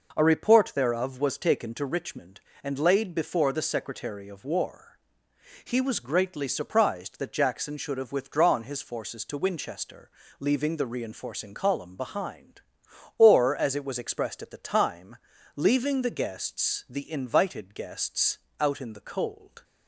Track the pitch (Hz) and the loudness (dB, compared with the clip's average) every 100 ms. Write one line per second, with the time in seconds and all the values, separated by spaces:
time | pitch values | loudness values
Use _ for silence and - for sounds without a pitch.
0 | _ - 156 160 - 220 208 - 127 117 | _ 2 4 4 8 6 8 2 2 0
1 | 131 127 139 - 170 139 113 117 139 170 | -4 0 -2 0 0 0 -2 -4 -2 -4
2 | - - 90 98 _ - 143 135 160 196 | -6 -14 -18 -20 _ -10 -6 2 4 4
3 | 208 160 147 180 139 135 - 143 - 127 | 2 -4 -2 0 2 0 -2 -4 -4 -8
4 | 120 101 101 101 131 175 110 - - _ | -8 -8 -12 -12 -4 -2 -2 -6 -20 _
5 | _ _ _ _ - - - 247 262 233 | _ _ _ _ -20 -20 -2 -2 0 -4
6 | 120 165 185 151 135 - 139 220 185 92 | 0 0 0 -4 -6 -4 0 2 2 0
7 | 92 _ 131 - 139 - - 147 - 131 | -12 _ -6 0 0 0 -10 -8 -6 -4
8 | 127 139 - 147 175 127 113 143 - 117 | -2 -6 -4 2 4 4 -2 -10 -8 -8
9 | 107 113 - 143 185 170 - - - 90 | -8 -10 -8 -2 -2 -2 -8 -8 -10 -12
10 | - _ - _ 143 143 151 160 127 120 | -20 _ -20 _ 0 2 0 0 -2 -2
11 | 113 110 123 - 107 101 196 156 90 95 | -6 -8 -10 -8 -12 -2 0 0 -4 -8
12 | 131 202 165 80 69 - _ _ _ - | -6 -6 -6 -10 -20 -20 _ _ _ -20
13 | - - 220 151 123 143 147 135 139 127 | -20 8 10 10 6 2 0 0 -4 -6
14 | - - 123 - 123 - - 214 151 87 | -6 -4 -4 -4 -14 -14 -2 0 0 -2
15 | 92 117 _ _ - - 175 254 262 269 | -18 -20 _ _ -16 0 2 4 2 0
16 | 247 143 110 92 - - - - - 127 | -2 -2 -4 -4 -10 -6 -6 -6 -6 -8
17 | 139 156 127 147 190 117 98 - 95 92 | -4 -6 2 2 2 -4 -10 -10 -10 -8
18 | - - - - _ _ 151 139 123 104 | -8 -2 -4 -4 _ _ -2 -2 -8 -10
19 | - - 147 - - - _ _ | -8 -4 -4 -6 -20 -20 _ _